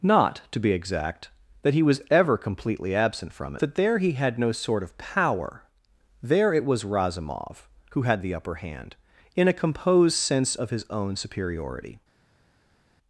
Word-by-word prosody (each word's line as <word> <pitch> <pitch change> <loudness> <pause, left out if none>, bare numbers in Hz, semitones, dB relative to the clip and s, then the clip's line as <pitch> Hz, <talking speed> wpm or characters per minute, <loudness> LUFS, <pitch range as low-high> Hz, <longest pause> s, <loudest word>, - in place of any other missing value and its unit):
Not, 210 +3 +5
to 130 - -3
be 110 -2 +3
exact, 85 -3 -4 0.3
that 145 0 +3
he 160 - +5
was 140 -2 +4
ever 185 +2 +6
completely 100 -2 -4
absent 110 +1 0
from 70 0 -10
that 145 -2 -2
there 215 +4 +3
he 180 -3 +1
had 130 -3 -1
no 115 -1 +2
sort 110 -2 -2
of 90 - -12
power. - - -1 0.6
There 205 - +4
it 155 - +2
was 125 -6 0
Razumov 90 -11 -4 0.2
who 140 - -1
had 110 -6 +1
the 90 -1 -4
upper 85 0 -7
hand, 75 -7 -13 0.4
in 180 0 +5
a 180 - +5
composed 175 0 +3
sense 130 -2 +2
of 125 - -5
his 115 -3 -5
own 100 -2 -4
superiority. 85 -10 -7
115 Hz, 165 wpm, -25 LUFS, 90-150 Hz, 0.6 s, ever